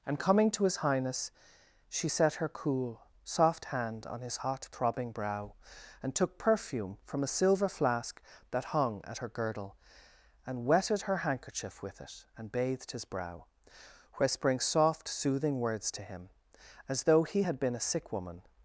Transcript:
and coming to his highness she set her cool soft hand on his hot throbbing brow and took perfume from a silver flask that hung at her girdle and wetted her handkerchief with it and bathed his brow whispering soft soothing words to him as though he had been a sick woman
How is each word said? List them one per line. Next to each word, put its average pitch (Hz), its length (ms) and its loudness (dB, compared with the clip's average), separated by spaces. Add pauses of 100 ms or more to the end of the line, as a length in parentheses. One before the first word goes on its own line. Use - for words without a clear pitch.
and 143 140 -2
coming 208 320 6
to - 120 0
his 190 140 2
highness 131 540 -2 (580)
she - 200 -4
set 156 280 2
her 156 140 -4
cool 127 520 -2 (220)
soft - 420 2
hand 113 420 -4
on 123 140 -8
his 123 160 -8
hot 135 340 -4
throbbing 123 400 0
brow 104 420 -4 (480)
and 131 140 -4
took - 240 0
perfume 120 680 0
from 139 160 -4
a 139 140 -4
silver 190 340 4
flask 120 540 -2 (280)
that 127 140 -2
hung 120 380 0
at 110 140 -10
her 120 100 -6
girdle 107 480 -4 (680)
and 123 200 -4
wetted 185 360 4
her 190 160 -2
handkerchief 127 640 -6
with 95 180 -10
it - 260 -16 (120)
and 110 160 -10
bathed 127 380 -2
his 117 120 -8
brow 87 400 -8 (680)
whispering 131 460 2
soft - 500 2
soothing 139 500 0
words 113 320 -2
to 104 120 -10
him 92 260 -12 (580)
as 135 160 -2
though 160 200 8
he 202 180 0
had 180 180 0
been 127 160 0
a 117 60 -6
sick - 320 -4
woman 90 300 -6 (240)